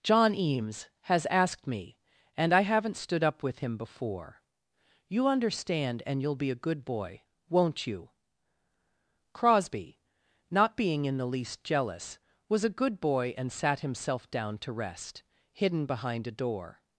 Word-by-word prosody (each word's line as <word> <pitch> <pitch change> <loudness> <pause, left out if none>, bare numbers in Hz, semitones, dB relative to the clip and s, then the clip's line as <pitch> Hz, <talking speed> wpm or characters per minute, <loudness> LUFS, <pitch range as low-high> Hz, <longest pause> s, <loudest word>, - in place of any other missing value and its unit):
John 220 0 +7
Eames 130 - -2
has 175 -3 +2
asked 185 -5 +2
me, 105 -9 -6 0.4
and 165 +3 +4
I 185 - +9
haven't 220 +1 +2
stood 170 -2 -2
up 155 -2 +2
with 135 -3 -3
him 120 -5 -4
before. 105 - -8 0.7
You 250 +7 +2
understand, 180 - 0
and 135 -1 -2
you'll 145 0 -1
be 140 0 -1
a 130 - -2
good 145 +1 -4
boy, 100 -7 -6 0.3
won't 175 -5 +3
you?" 100 -8 -7 1.2
Crosbie, 200 - +3 0.5
not 215 +4 +5
being 165 - +1
in 135 -1 -1
the 125 - -2
least 125 -2 -5
jealous, - - -2 0.3
was 215 +1 +2
a 230 - +4
good 215 -1 -1
boy, 130 -5 +1
and 130 -1 -5
sat 145 -2 +1
himself 125 -4 -4
down 105 -1 -4
to 115 +4 -8
rest, 110 -7 -8 0.3
hidden 170 -7 0
behind 120 -4 -4
a 120 - -6
door. 110 -7 -5
140 Hz, 155 wpm, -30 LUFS, 120-185 Hz, 1.2 s, I